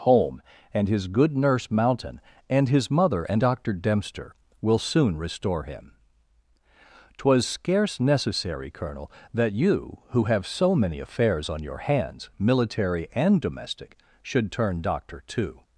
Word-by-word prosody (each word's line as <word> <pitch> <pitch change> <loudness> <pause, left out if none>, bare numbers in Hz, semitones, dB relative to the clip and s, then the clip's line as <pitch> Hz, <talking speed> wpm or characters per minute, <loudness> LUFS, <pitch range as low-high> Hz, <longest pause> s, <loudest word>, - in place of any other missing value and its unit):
Home 70 - +4 0.3
and 105 -1 +1
his 100 -2 0
good 135 - +3
nurse 135 -3 +2
Mountain, 110 - 0 0.3
and 135 0 +3
his 135 -3 +3
mother 150 - +3
and 110 +5 0
Doctor 125 -2 +1
Dempster, 105 +2 -3 0.3
will 110 +1 +3
soon 135 - +2
restore 80 +2 -4
him. - - -14 1.2
'Twas 130 -6 +4
scarce 195 -4 0
necessary, 125 - 0
Colonel, 70 0 -10 0.2
that 115 -2 +1
you, 175 - 0
who 120 -3 +2
have 105 -4 +1
so 185 +1 +2
many 80 - 0
affairs 75 +2 0
on 80 -1 -6
your 75 - -9
hands, - - -2
military 105 -7 +1
and 195 +2 +4
domestic, 65 - -7 0.2
should 110 -8 -1
turn 100 -7 -2
doctor - - -5
too." - - -5
115 Hz, 140 wpm, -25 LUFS, 90-135 Hz, 1.2 s, Home